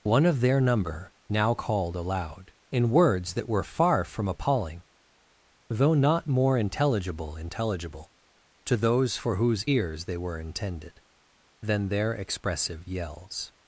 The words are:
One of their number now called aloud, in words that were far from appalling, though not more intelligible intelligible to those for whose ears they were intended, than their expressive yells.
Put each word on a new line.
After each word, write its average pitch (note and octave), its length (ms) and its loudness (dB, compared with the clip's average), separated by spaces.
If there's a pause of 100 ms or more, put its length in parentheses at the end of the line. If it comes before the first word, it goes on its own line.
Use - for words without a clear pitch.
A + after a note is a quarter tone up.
One A#2+ 220 4
of D#3 160 2
their B2+ 180 4
number F#2 540 0 (160)
now G#2+ 240 2
called F#2 420 -2
aloud, F2+ 580 -6 (180)
in A#2+ 180 2
words A2 460 4
that - 120 -4
were G#2+ 140 2
far D#3+ 420 2
from - 240 -4
appalling, F2+ 540 -2 (880)
though C3 240 4
not D3+ 320 4
more C3 320 4
intelligible F#2+ 760 0
intelligible D#2+ 760 -6 (540)
to B2 120 2
those A#2 400 2
for A2 200 -2
whose G#2+ 320 2
ears F2 400 -2
they F2+ 120 -4
were E2+ 220 -6
intended, E2 600 -8 (640)
than G#2 280 0
their G#2 220 0
expressive F2+ 760 -6
yells. F2+ 680 -10 (140)